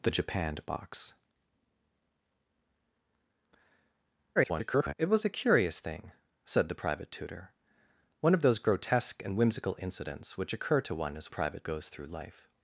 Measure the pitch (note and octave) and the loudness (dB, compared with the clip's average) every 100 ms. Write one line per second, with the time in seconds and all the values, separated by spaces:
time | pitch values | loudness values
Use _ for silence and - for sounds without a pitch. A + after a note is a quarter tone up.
0 | F#2 - - G2 D#2+ D2+ - D2 - - | 2 0 -2 -2 -2 -4 -6 -8 -6 -10
1 | - _ _ _ _ _ _ _ _ _ | -10 _ _ _ _ _ _ _ _ _
2 | _ _ _ _ _ _ _ _ _ _ | _ _ _ _ _ _ _ _ _ _
3 | _ _ _ _ _ _ _ _ _ _ | _ _ _ _ _ _ _ _ _ _
4 | _ _ _ - - E2 - F3 - - | _ _ _ 2 2 0 2 2 2 -2
5 | E3 G#3+ G#3 - B3 D3+ F2 - - D#2+ | 2 2 0 -2 4 4 4 -2 -6 -8
6 | F2+ _ _ _ - A#2+ E2 - E2+ D2+ | -12 _ _ _ 0 0 0 -2 -2 -4
7 | F2 - D#2+ F2 F#2 _ _ _ _ _ | -6 -10 -10 -12 -16 _ _ _ _ _
8 | _ _ D#3 F3+ C#3+ A2+ - F#2+ - B2 | _ _ 4 6 6 4 2 2 2 0
9 | - - G2+ G2 A#2 - G2 - F#2 - | 0 -6 -4 4 4 4 -4 -4 -6 -4
10 | D2+ C#2 - - F#2 A2+ - D3 - D#2+ | -8 -8 -10 -6 -6 -4 0 0 0 -4
11 | D2+ D2+ - - D2+ E2+ - D#2 - - | -4 -4 -8 -2 -2 -2 -6 -6 -6 -12
12 | D2 D#2+ D#2+ - _ _ | -10 -10 -12 -16 _ _